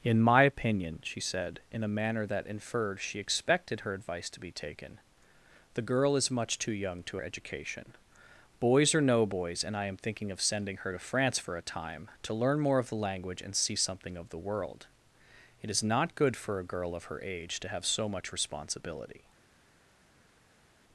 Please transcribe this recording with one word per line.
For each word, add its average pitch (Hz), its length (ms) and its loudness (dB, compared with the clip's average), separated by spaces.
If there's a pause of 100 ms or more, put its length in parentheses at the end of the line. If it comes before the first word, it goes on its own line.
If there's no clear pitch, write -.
"In 113 160 6
my 117 240 10
opinion," 98 600 2
she - 160 -8
said, 87 400 -4 (100)
in 117 140 -4
a 104 120 0
manner 110 300 0
that 101 220 -2
inferred 104 520 -2
she - 200 -6
expected - 640 0
her 101 120 -4
advice 87 380 -6
to - 80 -16
be 90 120 -10
taken, - 480 -10 (760)
"the 120 80 -2
girl 131 320 4
is 131 160 2
much 120 260 0
too - 140 -4
young 95 320 -4
to - 180 -6
education - 720 -8 (680)
boys 139 340 6
or 156 60 6
no 120 240 6
boys 90 360 -2
and 101 140 -4
I 101 120 -2
am 95 100 -4
thinking 107 340 -4
of 92 80 -8
sending 101 380 -2
her 95 160 -6
to 90 60 -6
France 131 400 0
for 87 180 -6
a 82 40 -6
time, 80 480 -8 (120)
to - 120 -4
learn 131 280 2
more 139 180 4
of 117 80 -2
the 113 80 -4
language 95 460 -4
and 98 120 -10
see - 220 0
something 92 400 -4
of 85 140 -10
the 82 80 -10
world. 90 500 -4 (760)
It 107 80 -6
is 104 140 2
not 123 320 2
good 135 220 4
for 101 220 -2
a 90 60 -6
girl 87 300 -4
of 82 100 -8
her - 160 -8
age 87 380 -6
to 92 80 -6
have 90 180 -6
so 110 220 0
much 98 240 -4
responsibility." - 960 -6 (1700)